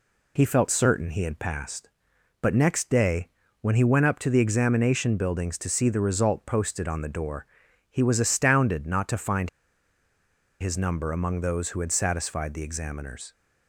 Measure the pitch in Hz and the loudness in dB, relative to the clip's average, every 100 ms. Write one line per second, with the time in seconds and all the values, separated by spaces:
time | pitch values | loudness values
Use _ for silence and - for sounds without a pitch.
0 | _ _ _ - 139 131 - - 127 - | _ _ _ 0 4 4 2 4 4 2
1 | 85 80 82 76 - 73 67 - _ _ | -2 -2 -4 -4 -6 -6 -8 -12 _ _
2 | _ _ _ _ 107 104 139 - - 127 | _ _ _ _ 0 4 2 0 0 2
3 | 98 85 - _ _ _ 107 113 123 135 | 2 0 -4 _ _ _ 0 2 4 4
4 | 147 143 143 123 110 107 120 117 120 131 | 2 0 2 2 2 2 2 2 2 2
5 | 123 104 92 87 87 - - - 123 107 | 0 0 0 -2 -4 -6 -6 0 0 2
6 | 101 95 110 95 - 113 101 - 87 80 | 0 2 2 0 -2 -2 -2 -4 -4 -4
7 | 76 80 78 71 - _ _ _ _ - | -4 -6 -6 -8 -12 _ _ _ _ -2
8 | 123 117 117 - 135 135 127 80 76 92 | 2 2 0 2 4 4 2 0 -2 -2
9 | 98 113 - 95 87 _ _ _ _ _ | -2 -4 -2 -2 -2 _ _ _ _ _
10 | _ _ _ _ _ _ 95 87 92 85 | _ _ _ _ _ _ -4 -2 0 0
11 | 78 82 87 90 87 87 87 90 85 - | -2 -2 -2 -2 -2 -2 -4 -4 -4 -2
12 | 92 85 - 82 76 76 76 78 76 73 | 0 -2 -4 -6 -6 -8 -8 -6 -8 -8
13 | 69 60 - _ _ _ | -10 -14 -18 _ _ _